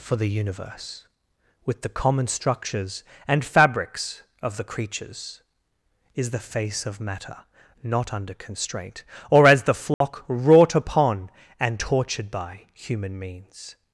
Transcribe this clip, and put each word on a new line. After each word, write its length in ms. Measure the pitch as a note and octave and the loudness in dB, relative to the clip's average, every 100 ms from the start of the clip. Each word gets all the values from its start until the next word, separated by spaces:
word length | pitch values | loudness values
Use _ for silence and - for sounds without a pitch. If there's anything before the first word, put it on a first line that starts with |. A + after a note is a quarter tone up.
For 140 | - | -4
the 220 | A#2+ G#2+ G#2+ | -2 0 -2
universe, 680 | G2+ F2+ F#2+ - - - _ _ _ _ _ _ | -4 -6 -12 -14 -16 -16 _ _ _ _ _ _
with 200 | - B2 | -8 -6
the 100 | - | -6
common 320 | - C3+ C3+ | -2 0 0
structures, 760 | B2 - C#3+ B2 - G#2+ F#2+ - _ - - | -2 -2 -2 -2 -4 -6 -6 -10 _ -14 -2
and 180 | D3 | -2
fabrics 800 | - E3 D3+ A2 F2 - - - _ _ | 4 6 6 4 -6 -8 -10 -12 _ _
of 160 | B2 G2+ | -8 -8
the 60 | |
creatures, 800 | G#2 - G#2+ - - - - - _ _ _ _ _ _ _ | -8 -8 -8 -8 -12 -14 -16 -18 _ _ _ _ _ _ _
is 160 | - B2 | -6 -6
the 140 | A#2 | -6
face 420 | - A#2+ G#2+ G2 - | -6 -6 -4 -6 -8
of 120 | G2+ | -8
matter, 380 | G#2+ F#2+ - - _ _ _ _ | -8 -8 -12 -16 _ _ _ _
not 280 | A#2 A#2 A#2+ | -2 -2 -2
under 220 | G#2+ G2 | -6 -8
constraint, 680 | F#2 - G2 - G#2+ F#2 - - - - | -12 -12 -8 -8 -8 -12 -16 -18 -20 4
or 180 | D3 C#3+ | 8 10
as 160 | C#3 | 8
the 140 | - - | 4 -2
flock 480 | - D3+ C#3 - - | -2 -2 -2 -4 -8
wrought 460 | B2 C3 D#3+ E3 | -2 8 10 10
upon 560 | D#3+ - D#3 C#3 G2+ F#2 _ - _ | 4 0 2 2 0 -8 _ -20 _
and 200 | B2 A2+ | -4 -4
tortured 540 | - C3+ B2+ - G2+ | 0 0 0 -6 -6
by 360 | G2+ F2 F#2+ _ | -8 -10 -14 _
human 460 | _ - A2+ G2 F#2+ | _ -8 -6 -6 -8
means. 560 | F#2 F2+ F#2+ - - - _ | -12 -14 -18 -20 -20 -20 _